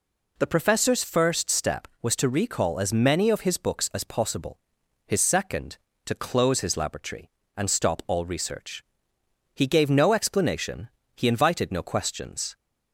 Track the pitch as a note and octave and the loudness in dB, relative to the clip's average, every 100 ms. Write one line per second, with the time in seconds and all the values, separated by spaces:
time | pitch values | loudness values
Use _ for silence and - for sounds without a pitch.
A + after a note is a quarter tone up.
0 | _ _ _ _ F3+ E3 - G#3+ - B3 | _ _ _ _ 0 2 2 2 2 0
1 | - E3+ E3 D#3+ - - - C2 - _ | 0 2 2 0 -2 -2 -2 -4 -8 _
2 | A#2 - C3+ C#3 A#3+ - F#2 F2 G2 A2+ | -4 0 0 0 -2 0 -2 0 0 4
3 | B2+ D#3 A3 G#3+ F#3 F3 G#2 - - G2+ | 4 4 2 2 0 -2 -4 -4 -6 -6
4 | - - A2 - D#2 - _ _ _ _ | -6 -2 -2 -4 -8 -14 _ _ _ _
5 | _ G2+ - F3+ - D2+ C#2 - _ _ | _ 0 2 2 0 -8 -8 -16 _ _
6 | - - - B2+ B2+ C3 F2+ - D2+ D2 | -8 -8 -2 2 2 2 -2 -2 -4 -6
7 | - - - _ _ - G2 - G2 E2 | -12 -12 -16 _ _ -6 -2 0 0 0
8 | - F2 F2 E2+ - C#2+ - - _ _ | -2 -2 -2 -6 -6 -8 -12 -16 _ _
9 | _ _ _ _ _ - C3+ D#3+ C#3+ C#3 | _ _ _ _ _ -2 2 4 4 4
10 | E3 G#3+ - G3 D3 D#2 - B1+ A2 _ | 4 2 0 0 0 -2 -6 -8 -14 _
11 | _ - A#2+ A#2 D#3 F3 F2+ F2+ - G#2+ | _ -2 0 4 2 2 -2 -4 -2 -4
12 | - - C2 - - - _ _ _ | -4 -8 -12 -8 -10 -10 _ _ _